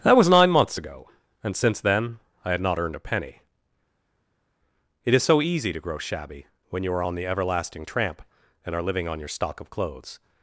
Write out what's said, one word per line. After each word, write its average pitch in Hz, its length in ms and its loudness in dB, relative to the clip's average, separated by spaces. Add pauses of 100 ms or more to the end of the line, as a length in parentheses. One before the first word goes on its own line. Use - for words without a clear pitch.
That 247 140 8
was 196 100 8
nine 180 220 8
months 156 300 2
ago, 71 320 -14 (340)
and 101 140 -4
since 113 240 0
then 113 380 0 (260)
I 92 80 0
had 90 80 -2
not 90 180 0
earned 82 160 -4
a 76 60 -12
penny. 80 400 -8 (1600)
It 120 80 4
is 127 100 4
so 151 180 4
easy 151 300 -2
to 80 80 -8
grow 78 180 -8
shabby, 73 500 -10 (220)
when 92 140 -6
you 92 80 -2
are 90 120 0
on 87 120 -2
the 87 140 -6
everlasting 90 580 -4
tramp, 101 380 -4 (420)
and 85 80 -6
are 85 80 -2
living 90 240 -2
on 80 140 -6
your 73 80 -10
stock - 320 -6
of 90 100 -16
clothes. 76 480 -8 (240)